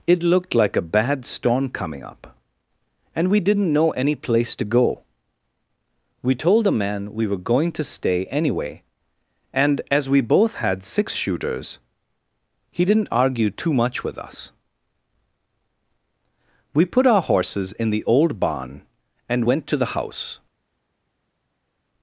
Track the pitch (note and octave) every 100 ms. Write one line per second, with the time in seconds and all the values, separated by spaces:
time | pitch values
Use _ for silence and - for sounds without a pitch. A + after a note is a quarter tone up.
0 | - F3 E3+ F3+ - A#2 G#2+ G#2 E2+ G#2
1 | A#2+ C#3+ B2 - A#2+ B2 C3+ - E2 C#2+
2 | G#1+ - - _ _ _ _ _ _ _
3 | _ - F3+ G#3 F3 G#3 F#3+ D3 D#3+ -
4 | C#3 D3 - A#2 A#2+ - G#2+ A#2+ A#2 -
5 | _ _ _ _ _ _ _ _ _ _
6 | _ _ B2+ B2+ E3 A3 G#3 B2 G2+ G2+
7 | G2+ G#2 A2 G2 F#2 B2 E3+ - D3+ -
8 | F#2+ F2+ F#2+ C#3 D#3+ E2+ D2 D2 _ _
9 | _ _ _ _ _ C3 C#3+ C#3 - C#3+
10 | C3+ C#3 A2+ D#3+ A3 - A2 F#2+ - -
11 | G#3 - - E2+ D2+ C2 - - _ _
12 | _ _ _ _ _ _ _ - F3 G#3+
13 | G3+ A#2 C3 B2 G#2+ - E3+ C3 B2 -
14 | D#2+ C#2+ F2+ - - _ _ _ _ _
15 | _ _ _ _ _ _ _ _ _ _
16 | _ _ _ _ _ _ _ C#3+ F3+ B3
17 | C4 G#3 - G2+ F#2 G2+ F#2 - A2+ G#2+
18 | - B2 D#3+ G#2+ F2 D2 B1+ D2 _ _
19 | _ _ - B2 A#2 C#3+ - C#3+ A#2+ -
20 | G#1+ - - - _ _ _ _ _ _
21 | _ _ _ _ _ _ _ _ _ _